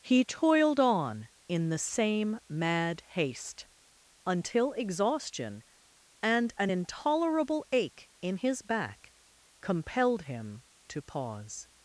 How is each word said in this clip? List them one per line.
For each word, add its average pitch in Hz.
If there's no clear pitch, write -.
He 254
toiled 311
on 147
in 165
the 160
same 214
mad 165
haste, -
until 233
exhaustion 190
and 233
an 196
intolerable 302
ache 226
in 185
his 254
back 156
compelled 226
him 117
to 147
pause. 107